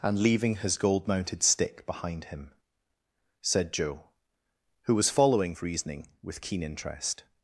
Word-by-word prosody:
"And 100 Hz, 0 st, +1 dB
leaving 115 Hz, +1 st, +3 dB
his 95 Hz, -2 st, 0 dB
gold 95 Hz, -2 st, +1 dB
mounted 95 Hz, -3 st, -2 dB
stick -, -, +4 dB
behind 85 Hz, -2 st, -8 dB
him," 70 Hz, -1 st, -15 dB, 0.9 s
said -, -, +1 dB
Joe, 75 Hz, -2 st, -4 dB, 0.8 s
who 120 Hz, -, +2 dB
was 105 Hz, -, +4 dB
following 120 Hz, -, +4 dB
of 85 Hz, -, -13 dB
reasoning 80 Hz, -4 st, -5 dB, 0.2 s
with -, -, -11 dB
keen 95 Hz, -5 st, -5 dB
interest. 75 Hz, -1 st, -6 dB
95 Hz, 145 wpm, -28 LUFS, 80-105 Hz, 0.9 s, stick